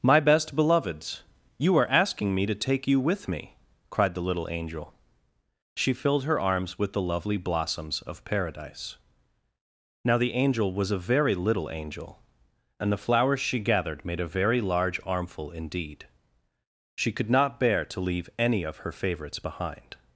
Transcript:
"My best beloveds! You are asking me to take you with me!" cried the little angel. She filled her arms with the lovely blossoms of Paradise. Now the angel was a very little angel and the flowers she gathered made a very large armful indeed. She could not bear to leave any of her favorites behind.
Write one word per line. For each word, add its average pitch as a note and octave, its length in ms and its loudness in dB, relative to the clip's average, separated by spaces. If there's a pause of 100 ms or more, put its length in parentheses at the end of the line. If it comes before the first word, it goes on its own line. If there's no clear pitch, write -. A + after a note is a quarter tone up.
"My C#3 160 8
best D3+ 360 4
beloveds! D3+ 640 0 (380)
You E3+ 180 4
are B2+ 80 6
asking A#2+ 480 2
me F#2+ 140 2
to G#2+ 80 0
take C3+ 320 0
you C3+ 120 6
with D3+ 300 0
me!" - 300 -6 (320)
cried F#2+ 240 2
the F2+ 80 -4
little F2 280 -2
angel. E2 440 -6 (840)
She - 160 0
filled C#3 300 2
her D#3 160 0
arms F#2 400 0
with G2+ 140 0
the G2+ 100 0
lovely F2+ 340 0
blossoms D#2+ 680 -2
of - 200 -10
Paradise. D#2+ 760 -6 (1080)
Now A#2+ 120 4
the A#2+ 180 0
angel A2+ 380 2
was G2 200 0
a F#2+ 220 0
very C#3 200 2
little F2+ 340 0
angel D2+ 520 -10 (600)
and G#2 120 2
the - 120 -2
flowers B2 360 2
she - 180 -2
gathered F2+ 460 0
made F2 160 -4
a E2+ 60 -2
very G2+ 340 0
large F#2 440 0
armful F2+ 460 -4
indeed. E2 560 -8 (880)
She - 160 0
could A2 180 -4
not C3 300 2
bear G#2 280 2
to - 140 -8
leave F2+ 380 -2
any A#2 240 0
of D#2 220 -8
her E2 80 -6
favorites D#2+ 480 -4
behind. - 580 -8 (200)